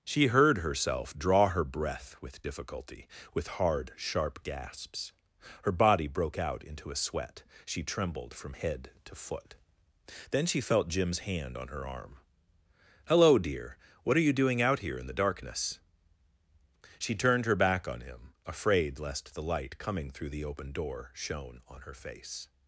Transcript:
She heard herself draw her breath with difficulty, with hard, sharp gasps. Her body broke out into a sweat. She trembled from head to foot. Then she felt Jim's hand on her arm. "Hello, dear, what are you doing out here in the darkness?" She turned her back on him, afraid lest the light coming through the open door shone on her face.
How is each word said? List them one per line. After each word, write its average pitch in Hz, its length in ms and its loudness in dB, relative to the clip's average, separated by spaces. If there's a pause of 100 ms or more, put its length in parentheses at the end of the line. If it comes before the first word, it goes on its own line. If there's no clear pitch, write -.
She 147 240 2
heard 131 320 6
herself 69 580 -2
draw 95 320 8
her 85 140 0
breath 71 580 -4
with - 220 -12
difficulty, - 680 -10 (260)
with - 240 -4
hard, 76 380 2
sharp - 460 -2
gasps. - 720 -10 (500)
Her 101 100 0
body 90 340 6
broke 78 320 -2
out 73 240 -4
into 76 280 -12
a 69 40 -8
sweat. - 480 -6 (220)
She - 180 -6
trembled 73 500 -4
from 71 200 -12
head 71 420 -6 (140)
to - 100 -14
foot. - 400 -10 (760)
Then 147 160 2
she 156 140 0
felt 101 300 2
Jim's 87 300 0
hand 71 380 -6
on 64 120 -8
her 67 200 -8
arm. 58 320 -12 (880)
"Hello, 160 300 10
dear, 67 400 -4 (260)
what 131 140 4
are 165 80 4
you 143 80 6
doing 127 280 2
out 131 180 2
here 69 180 -6
in 64 100 -8
the 65 140 -2
darkness?" - 580 -2 (1200)
She - 180 -4
turned 123 300 2
her 110 100 4
back 92 320 2
on 60 140 -8
him, 62 320 -16 (120)
afraid 80 540 2
lest 73 340 -8
the 80 80 -6
light 78 360 -4
coming 78 320 -4
through 71 200 -8
the 73 140 -8
open 71 280 -8
door 65 420 -8
shone 64 540 -10
on 64 140 -16
her 67 120 -16
face. - 560 -14 (180)